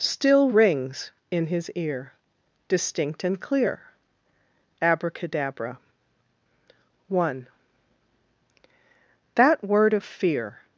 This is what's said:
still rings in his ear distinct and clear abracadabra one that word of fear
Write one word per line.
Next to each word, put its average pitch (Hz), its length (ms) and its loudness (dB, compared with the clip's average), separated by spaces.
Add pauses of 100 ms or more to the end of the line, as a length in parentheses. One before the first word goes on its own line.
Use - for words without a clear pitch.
still 277 480 2
rings 170 640 2 (180)
in 165 180 -2
his 170 280 -4
ear 139 380 -6 (560)
distinct 160 560 -2
and 185 120 -2
clear 254 440 -2 (1000)
abracadabra 156 960 -2 (1300)
one 156 380 -2 (1900)
that 247 260 4
word 214 320 2
of 208 120 -2
fear 123 540 -4 (180)